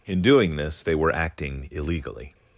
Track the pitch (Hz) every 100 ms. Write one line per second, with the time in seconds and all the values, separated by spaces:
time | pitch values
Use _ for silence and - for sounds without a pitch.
0 | - 92 98 139 92 73 76 - - 80
1 | 80 - 80 - 73 67 67 73 73 82
2 | 60 52 - _ _